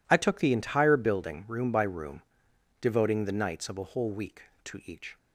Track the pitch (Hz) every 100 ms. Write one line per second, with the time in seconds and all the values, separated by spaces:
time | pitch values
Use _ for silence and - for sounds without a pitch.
0 | _ 170 - - 143 117 - 139 151 147
1 | 113 98 87 76 101 117 123 113 107 87
2 | 73 73 _ _ _ _ _ _ 123 113
3 | 107 107 101 101 101 82 - 95 92 131
4 | 117 101 95 - - _ - 98 - 82
5 | - - _